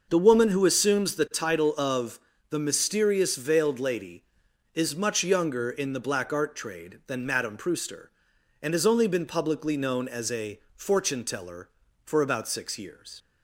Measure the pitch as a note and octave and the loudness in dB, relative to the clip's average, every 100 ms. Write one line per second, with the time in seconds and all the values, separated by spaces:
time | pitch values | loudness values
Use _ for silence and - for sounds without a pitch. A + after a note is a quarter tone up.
0 | _ E3+ G3 A3+ A3+ F#3+ F#3 - G#3 G3+ | _ 6 8 8 6 4 4 4 4 2
1 | F#3+ - D3 - D#3+ D#3+ D3+ D3 C#3 B2+ | 0 -2 -2 -2 0 2 2 2 0 0
2 | A#2 - _ _ _ D3+ D3 C#3 - G#3 | -2 -10 _ _ _ -4 -2 0 0 2
3 | G#3 G3 F3+ - B2+ D#3+ D3+ B2 C3 A2+ | 2 2 0 -2 2 2 2 0 -2 -4
4 | F#2+ F2 _ _ _ _ _ E3 D#3+ C#3+ | -6 -16 _ _ _ _ _ -4 -4 -2
5 | G#3 G3+ F3+ F#3 E3 B2 A#2+ B2 C#3 C3+ | -2 -2 2 2 2 -2 -4 -4 -4 -4
6 | A#2+ C3+ B2 D3 D3+ - A#2 F2 E2+ - | -2 -2 0 -2 -2 -6 -12 -12 -16 -18
7 | - B2+ B2+ B2+ A#2+ G#2 F3 D#3+ - E2 | -10 -8 -2 -2 -2 -4 -4 -4 -4 -12
8 | - _ _ _ _ _ D3+ E3 F#3+ A#3 | -18 _ _ _ _ _ -4 2 4 4
9 | A3 F3+ D#3+ E3 D#3 D3 D3+ D3 C3+ B2+ | 2 0 -2 -2 0 -2 -2 -2 0 -2
10 | B2+ A#2+ A2 A#2 G#2+ G2 _ _ - G3 | -4 -6 -4 -4 -6 -10 _ _ 0 2
11 | F#3 C3 A2 A2 F2+ F2 F2+ _ _ _ | 2 -4 -6 -8 -10 -14 -16 _ _ _
12 | - D3+ C#3 A#2+ - A2+ F2+ - F#2 - | 0 2 2 0 -2 -6 -6 -10 -12 -14
13 | - - _ _ | -20 -20 _ _